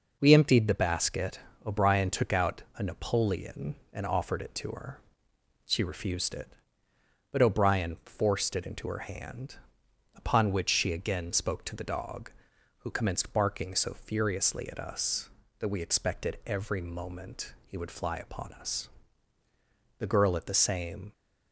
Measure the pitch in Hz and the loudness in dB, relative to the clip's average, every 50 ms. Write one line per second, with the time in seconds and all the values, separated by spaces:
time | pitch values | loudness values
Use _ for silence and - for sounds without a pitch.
0 | _ _ _ _ 139 143 151 151 143 - 131 120 110 104 98 - 92 87 85 82 | _ _ _ _ 10 10 12 10 10 10 6 6 6 4 2 2 2 0 2 0
1 | - - - 90 90 92 - - - - - _ - 110 107 107 98 98 98 98 | -2 -2 -2 -2 -4 -4 -6 -10 -18 -20 -20 _ -8 -4 0 4 6 6 6 6
2 | 98 92 - - 123 - 101 92 90 85 - - - - _ - 104 82 82 - | 4 2 0 -2 0 0 2 2 2 0 -2 -4 -18 -18 _ -4 -4 -4 -4 -6
3 | - - - 117 113 104 92 - - - - 139 139 147 147 - - _ - 107 | -4 0 2 2 4 2 2 -2 -4 -10 -10 -8 -6 -6 -8 -8 -14 _ -8 -6
4 | 101 90 92 90 85 - - 90 - - - - - - - - - - - - | -4 -2 -2 -2 0 -2 -4 -4 -4 -8 -8 -8 -6 -6 -8 -8 -10 -12 -12 -14
5 | _ - _ _ _ _ _ _ _ _ _ _ _ - - - 101 87 80 - | _ -20 _ _ _ _ _ _ _ _ _ _ _ -4 0 0 0 -2 -2 -4
6 | - 98 90 87 - - - - - - - - _ _ _ _ _ _ _ _ | -4 -2 -2 -2 -4 -6 -6 -8 -10 -12 -16 -20 _ _ _ _ _ _ _ _
7 | _ _ _ _ _ _ - 139 127 110 98 107 101 98 98 95 85 85 82 - | _ _ _ _ _ _ -4 -2 0 0 2 2 2 4 2 2 -2 -4 -8 -10
8 | _ - - - 107 107 98 - - - - 92 85 92 92 - - - 95 - | _ -20 -4 0 2 2 2 0 -2 -4 -4 -6 -6 -6 -10 -8 -6 -6 -6 -6
9 | - - 95 - - - - 117 131 - - - - - _ _ _ _ _ _ | -8 -10 -10 -10 -10 -10 -10 -10 -12 -12 -14 -18 -20 -20 _ _ _ _ _ _
10 | _ _ _ - - - - 117 107 101 95 95 90 - - - - 92 85 85 | _ _ _ -8 -2 2 4 4 4 4 2 0 0 2 0 2 2 0 -2 -2
11 | - - 95 90 85 85 85 - - 92 85 - - - - - - 90 87 - | -2 -2 -2 -2 -2 -2 -2 -2 0 -2 -4 -4 -8 -10 -8 -8 -4 -4 -4 -4
12 | - - - - 117 - - - _ _ _ _ _ _ _ _ _ - - - | -4 -6 -10 -10 -12 -14 -18 -20 _ _ _ _ _ _ _ _ _ -8 -4 0
13 | 117 98 90 - - - - 107 101 101 - - 82 90 92 - - - - - | 0 0 0 -2 -4 -2 0 2 2 2 0 -2 -8 -4 -2 -2 -2 -4 -6 -10
14 | - - 110 107 107 107 92 92 - - - - - - - - - - - - | -10 -4 -2 0 0 0 0 0 -2 -2 -2 -2 -8 -8 -8 -8 -10 -8 -6 -6
15 | - - - - - - - - _ _ _ _ 113 101 104 92 85 - - - | -4 -4 -4 -4 -6 -12 -20 -20 _ _ _ _ -4 -2 -2 -2 -2 -2 -2 -2
16 | - 92 85 - - 85 80 - - - 107 98 104 - 104 95 85 85 85 87 | 0 -2 -4 -2 -4 -4 -4 -4 -6 -4 -4 -4 -2 -2 -4 -4 -4 -6 -6 -6
17 | 87 90 90 92 92 107 113 - - - - - - _ - 90 87 85 - - | -6 -8 -8 -10 -12 -12 -10 -10 -12 -12 -12 -20 -16 _ -8 -8 -8 -8 -6 -6
18 | - 85 82 - - - - - - - - - - - - - - - - - | -4 -4 -4 -4 -8 -10 -10 -10 -10 -10 -12 -12 -10 -8 -8 -8 -8 -10 -18 -20
19 | - _ _ _ _ _ _ _ _ _ _ _ _ _ _ _ _ _ _ _ | -20 _ _ _ _ _ _ _ _ _ _ _ _ _ _ _ _ _ _ _
20 | 113 98 - 101 101 98 90 82 - - 95 - - - 95 90 87 85 87 87 | -2 2 4 4 6 6 4 0 -2 -2 0 0 2 2 0 -2 -4 -6 -8 -10
21 | 92 104 _ _ _ _ _ _ _ _ | -12 -14 _ _ _ _ _ _ _ _